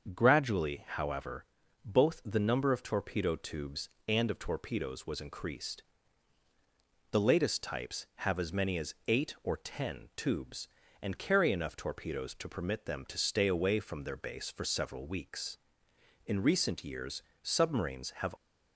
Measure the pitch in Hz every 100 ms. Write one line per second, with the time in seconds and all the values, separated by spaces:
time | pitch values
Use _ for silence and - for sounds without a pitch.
0 | - 90 117 151 131 98 78 71 - -
1 | 73 69 62 62 - _ _ _ - 98
2 | 151 - 107 107 104 127 135 123 - 104
3 | - 107 90 80 - 78 71 71 - _
4 | - 110 117 98 - - - 113 69 65
5 | - 76 73 - 87 67 - - _ _
6 | _ _ _ _ _ _ _ _ _ _
7 | _ 107 104 165 139 - - 64 62 -
8 | - - 98 90 85 95 95 90 78 -
9 | - 117 151 - - 80 - - 127 65
10 | 57 - 147 87 64 - - _ _ -
11 | 98 92 - 196 165 92 78 - - -
12 | 85 69 65 - 87 - 90 110 - 71
13 | 65 - - - 101 87 92 107 - 78
14 | 69 69 62 67 - - - - 71 65
15 | 69 92 - - - - _ _ _ _
16 | - _ - 101 113 180 - 87 73 64
17 | 64 - _ _ - - 165 135 78 65
18 | 65 - 92 - _ _ _